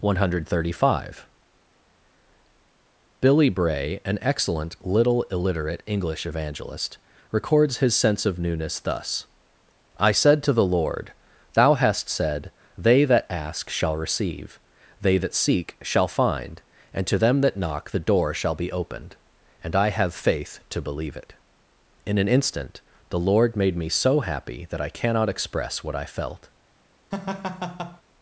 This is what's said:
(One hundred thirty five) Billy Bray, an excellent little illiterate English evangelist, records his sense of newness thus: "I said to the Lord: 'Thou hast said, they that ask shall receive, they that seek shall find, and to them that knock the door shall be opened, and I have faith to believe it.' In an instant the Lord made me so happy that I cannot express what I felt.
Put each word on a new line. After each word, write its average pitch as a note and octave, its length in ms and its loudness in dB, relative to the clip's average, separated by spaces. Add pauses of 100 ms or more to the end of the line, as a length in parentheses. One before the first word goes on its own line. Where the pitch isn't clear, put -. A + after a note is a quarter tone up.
(One G2+ 140 2
hundred F2 320 0
thirty E2+ 440 0
five) - 380 -6 (1900)
Billy C#3 280 6
Bray, E2 540 0
an G2 160 -2
excellent E2+ 640 -2
little A#2 460 2
illiterate E2+ 560 -2
English F2+ 400 -4
evangelist, D2+ 720 -8 (340)
records D3+ 460 2
his A#2+ 180 2
sense G#2 300 2
of F2 140 0
newness E2 400 -2
thus: - 480 -6 (720)
"I G#2 120 4
said D3 300 4
to C3+ 120 2
the A2+ 120 4
Lord: F2 480 -2 (400)
'Thou C3+ 220 6
hast A#2 340 0
said, D2+ 420 -4 (260)
they A#2 260 6
that B2+ 260 2
ask D2+ 400 -6
shall D#2 280 -2
receive, D#2+ 640 -6 (400)
they F#2+ 160 4
that F2 180 -2
seek - 460 0
shall F#2 260 0
find, D#2+ 540 -2 (320)
and F#2+ 120 -2
to G2+ 120 0
them A#2+ 240 4
that C3+ 160 2
knock D#2+ 340 -4
the G2 80 -2
door E2 360 2
shall E2 200 -2
be F2 160 -4
opened, E2+ 460 -8 (480)
and G#2+ 100 -6
I G2+ 160 2
have F#2+ 240 0
faith - 460 -2 (100)
to - 120 -4
believe D2 340 -6
it.' - 180 -16 (720)
In G#2 140 2
an G2 80 2
instant G#2+ 540 0 (280)
the F2 100 0
Lord G#2+ 360 4
made F#2+ 200 2
me E2 140 -2
so C#3 300 2
happy C#2+ 500 -6
that D#2 120 -6
I D2+ 80 -4
cannot A2+ 380 0
express - 540 -6
what D2+ 140 -6
I C#2+ 100 -6
felt. - 440 -8 (1700)